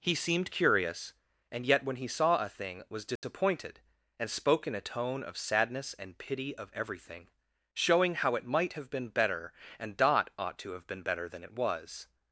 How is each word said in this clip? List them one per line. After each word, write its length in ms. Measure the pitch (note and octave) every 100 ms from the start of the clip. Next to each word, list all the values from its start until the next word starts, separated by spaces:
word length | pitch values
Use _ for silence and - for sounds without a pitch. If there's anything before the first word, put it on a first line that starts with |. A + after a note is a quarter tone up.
He 140 | F3+
seemed 360 | E3 - E3+ F#3
curious, 640 | - D#3+ G2+ F2 E2 - _ _ _ _
and 140 | A#2+ B2
yet 180 | C#3
when 120 | C3+ B2+
he 120 | B2+
saw 340 | - D#3 E3+
a 60 | G#2
thing 360 | - G2 F#2 -
was 160 | A2
disappointed, 760 | - B2 B2 - G3 E3+ E2 - _ _ _ -
and 120 | A2
spoke 360 | - - D#3 D#3
in 80 |
a 80 | G#2
tone 400 | - A#2+ B2 C3+
of 140 | - -
sadness 560 | - G#2+ A2+ B2+ C3+
and 240 | - F#2+ -
pity 380 | - C3 C3+ C#3
of 160 | G2+
everything, 540 | - A2+ F#2 - E2+ F2 _ _ _ _
showing 400 | - - E3+ F3+
how 200 | E3 C#3
it 120 | A#2+ A#2+
might 260 | D3 F3+
have 180 | - C3
been 200 | C3+ A#2+
better, 420 | A#2+ A2 E2+ E2+ - - -
and 200 | A2 G2
dot 320 | C3+ C3+ F#2+ -
ought 200 | F2+ -
to 120 | G2+
have 160 | F2+ -
been 140 | F#2+
better 260 | F2+ F2 F2
than 160 | E2+
it 100 | F2
was. 540 | B2 A#2+ E2 F2 - - _ _